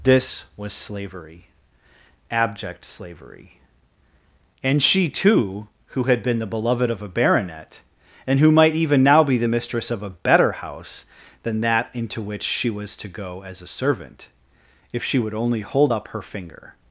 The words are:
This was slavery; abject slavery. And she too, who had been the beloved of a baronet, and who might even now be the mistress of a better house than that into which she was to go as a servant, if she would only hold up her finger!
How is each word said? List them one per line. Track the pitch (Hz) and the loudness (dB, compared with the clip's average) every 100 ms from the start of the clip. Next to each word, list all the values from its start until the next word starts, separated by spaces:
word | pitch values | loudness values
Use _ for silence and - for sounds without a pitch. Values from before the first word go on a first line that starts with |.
This | 131 131 - - - - | 6 4 4 -8 -12 -12
was | 104 | -8
slavery; | - - 101 101 90 78 85 - _ _ _ _ _ _ _ _ | -6 -6 -8 -8 -12 -16 -20 -20 _ _ _ _ _ _ _ _
abject | 117 113 104 92 90 | 0 0 -2 -10 -10
slavery. | - - 90 85 65 50 - _ _ _ _ _ _ _ _ _ _ _ | -12 -12 -12 -16 -18 -20 -20 _ _ _ _ _ _ _ _ _ _ _
And | 135 143 | 0 2
she | - 180 170 | 4 4 2
too, | - 190 214 101 98 110 _ _ | 4 4 4 2 -6 -12 _ _
who | 135 | -2
had | 123 120 | 2 2
been | 127 117 | 2 -2
the | 107 | -2
beloved | 113 113 123 123 | -2 0 0 0
of | 104 | -2
a | 104 | -4
baronet, | 101 143 156 92 80 - - _ _ _ - | 0 2 2 0 -10 -16 -20 _ _ _ -14
and | - 135 | -2 4
who | 156 | 6
might | 156 160 | 6 6
even | 160 160 143 | 4 2 4
now | 135 151 | 6 6
be | 147 123 | 4 2
the | 117 | 2
mistress | 117 - 117 - | 0 -2 -6 -4
of | 113 | -6
a | 101 | -6
better | 85 123 170 135 | -6 2 4 4
house | - 80 73 90 - - - - _ | -2 -10 -12 -12 -14 -14 -20 -20 _
than | 117 110 | -4 -2
that | 117 113 120 | 2 0 0
into | 123 117 - | -6 -6 -6
which | 104 104 | -8 -6
she | - - 120 | -4 -2 -2
was | 104 104 - | -4 -8 -8
to | 101 | -10
go | 87 95 90 95 | -10 -10 -10 -12
as | 92 | -12
a | 87 | -10
servant, | - 135 110 71 - - _ _ _ _ _ _ | -2 -2 -2 -6 -18 -20 _ _ _ _ _ _
if | 120 | -6
she | - 131 | 0 0
would | 110 | 0
only | 107 120 117 | -2 -2 -2
hold | 98 135 143 | -2 2 2
up | 110 - | 2 -4
her | 107 | -12
finger! | - 101 85 - - _ _ | -10 -12 -12 -16 -20 _ _